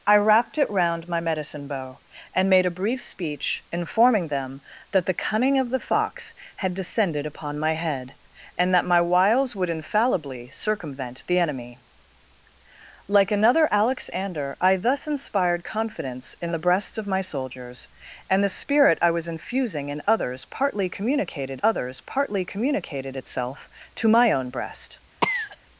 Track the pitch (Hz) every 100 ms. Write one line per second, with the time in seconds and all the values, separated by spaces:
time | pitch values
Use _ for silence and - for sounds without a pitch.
0 | - 208 208 214 247 - - 202 175 170
1 | 165 170 170 156 147 147 143 135 131 131
2 | _ - - - 190 185 180 175 202 254
3 | - - 160 147 - - - 175 170 -
4 | 247 220 160 143 131 135 - - - 196
5 | 180 185 - 214 262 277 247 247 - 156
6 | 107 - - - - - 190 180 175 -
7 | 190 147 147 - 147 147 156 160 170 135
8 | 127 - _ - - - 185 185 180 175
9 | 175 175 196 247 269 196 175 160 - 214
10 | 247 196 143 127 123 - - 208 156 135
11 | 123 127 - 180 165 135 120 123 _ _
12 | _ _ _ _ _ _ _ - - -
13 | - 202 196 202 214 277 311 202 226 262
14 | - 185 196 165 139 - 185 190 220 277
15 | - 285 - 202 180 175 - 214 226 -
16 | 139 127 - - 170 165 175 185 - -
17 | 202 190 185 139 131 127 123 123 - -
18 | - - - 190 202 - - 285 226 156
19 | 170 170 165 165 - 254 240 160 143 147
20 | - 220 131 131 - - 277 208 185 -
21 | 214 285 196 143 135 131 226 190 127 127
22 | - 269 277 196 180 196 254 247 - 139
23 | 135 131 - - 123 135 - - - -
24 | 220 226 240 139 127 127 104 - - -
25 | _ _ 1017 988 880 - _